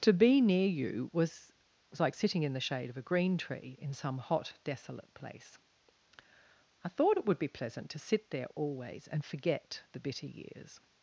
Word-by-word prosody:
To 220 - +8
be 240 +8 +9
near 190 -4 +6
you 135 - -2
was 165 -1 -1 0.4
was - - -15
like - - +3
sitting 195 -7 +1
in 145 -2 0
the 130 - -4
shade 130 -2 -2
of 125 - -12
a 130 - -8
green 180 +4 +2
tree 130 -5 -7
in 145 0 -7
some 135 -1 -5
hot, 125 - -1
desolate - - -8
place. - - -16 1.3
I - - -3
thought 380 - +4
it 380 - -1
would 195 - +3
be 155 - 0
pleasant 120 -4 -8
to 155 - -8
sit 215 +6 -1
there 135 -5 -4
always 140 -5 -6
and 150 -2 -4
forget 155 -5 -3
the - - -10
bitter - - -6
years. - - -15
155 Hz, 190 wpm, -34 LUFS, 135-195 Hz, 1.3 s, be